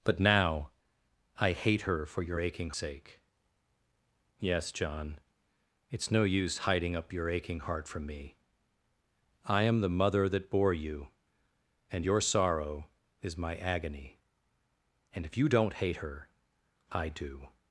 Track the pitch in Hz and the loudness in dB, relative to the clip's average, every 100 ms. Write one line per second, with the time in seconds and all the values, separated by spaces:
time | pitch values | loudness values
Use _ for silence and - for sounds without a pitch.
0 | - 82 98 104 87 78 73 _ _ _ | 0 4 6 6 6 0 -8 _ _ _
1 | _ _ _ - 101 90 110 107 - 82 | _ _ _ 0 0 2 0 0 0 -2
2 | 76 - 87 85 87 - 85 - 76 71 | -4 -6 -4 -2 -4 -4 -8 -6 -8 -10
3 | - - _ _ _ _ _ _ _ _ | -18 -20 _ _ _ _ _ _ _ _
4 | _ _ _ _ 98 87 - - 78 76 | _ _ _ _ 0 0 -2 -4 -4 -4
5 | 76 76 _ _ _ _ _ _ _ 117 | -8 -10 _ _ _ _ _ _ _ -10
6 | - 110 104 95 90 - - 92 87 87 | 0 2 4 2 0 -2 0 0 0 -4
7 | - 92 85 87 - 82 76 80 78 85 | -6 -6 -2 -4 -4 -8 -4 -6 -6 -10
8 | 76 73 71 _ _ _ _ _ _ _ | -10 -10 -14 _ _ _ _ _ _ _
9 | _ _ _ _ - 101 110 117 95 87 | _ _ _ _ 0 4 4 4 2 4
10 | 98 101 98 95 - 101 98 85 78 76 | 4 4 2 0 0 2 4 2 -4 -8
11 | 73 _ _ _ _ _ _ _ _ 92 | -12 _ _ _ _ _ _ _ _ -2
12 | 85 104 - 107 92 80 73 76 78 _ | 2 2 4 2 2 0 -2 -8 -12 _
13 | _ _ 95 85 82 82 90 90 80 71 | _ _ -8 -4 -6 -4 -2 -2 -4 -10
14 | 67 _ _ _ _ _ _ _ _ _ | -14 _ _ _ _ _ _ _ _ _
15 | _ 95 78 - 147 120 107 - 92 82 | _ -8 -6 0 4 6 4 0 -2 -2
16 | 76 71 - _ _ _ _ _ _ 90 | -8 -10 -16 _ _ _ _ _ _ -4
17 | 80 76 73 69 69 _ _ | -4 -6 -10 -10 -18 _ _